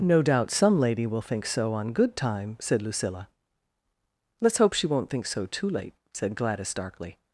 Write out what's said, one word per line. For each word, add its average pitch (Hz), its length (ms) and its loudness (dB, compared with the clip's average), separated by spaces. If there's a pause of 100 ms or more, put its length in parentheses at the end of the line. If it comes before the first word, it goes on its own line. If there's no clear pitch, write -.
"No 170 220 6
doubt 131 280 2
some 202 280 4
lady 117 260 2
will 113 160 -2
think 110 240 -4
so 110 280 -2
on 107 200 -4
good 233 220 2
time," 107 440 -4
said 117 220 0
Lucilla. 101 480 -6 (1120)
"Let's 226 160 2
hope 208 160 6
she - 140 -2
won't 139 220 0
think 120 180 -4
so 101 180 -4
too - 240 -4
late," 110 240 -6 (180)
said 107 240 -4
Gladys 104 380 -4
darkly. 90 480 -8 (140)